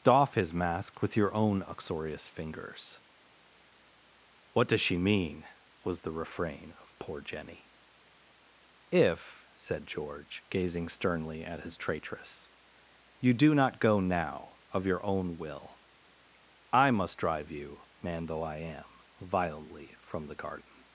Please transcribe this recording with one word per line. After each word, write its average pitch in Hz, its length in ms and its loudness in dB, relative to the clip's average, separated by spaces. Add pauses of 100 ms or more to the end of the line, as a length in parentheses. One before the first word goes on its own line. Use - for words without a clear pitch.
Doff 131 300 8
his 87 200 0
mask 87 500 -2
with - 160 0
your 101 180 4
own 107 280 4
uxorious 78 680 -6
fingers." - 720 -12 (1500)
"What 123 160 4
does 110 120 2
she - 160 2
mean?" 87 480 2 (380)
was 90 200 -4
the 82 100 -6
refrain 80 680 -6
of - 200 -20
poor 76 200 -8
Jenny. 78 540 -14 (1160)
"If," 117 640 2
said 76 320 -8
George, 73 600 -10
gazing 87 380 -2
sternly 80 560 -2
at 85 200 -10
his 85 120 -10
traitress, - 720 -8 (680)
"you 127 160 4
do 147 220 6
not 135 240 2
go 107 200 6
now, 85 600 -2 (120)
of 95 140 -2
your 92 160 2
own 92 360 -2
will, 76 420 -12 (960)
I 131 180 8
must 95 260 0
drive 78 320 -2
you, 71 340 -10 (180)
man 82 240 -4
though 80 180 -4
I 78 140 -6
am, 78 460 -12 (180)
violently 82 800 -4
from 80 240 -8
the 73 100 -12
garden." - 480 -12 (100)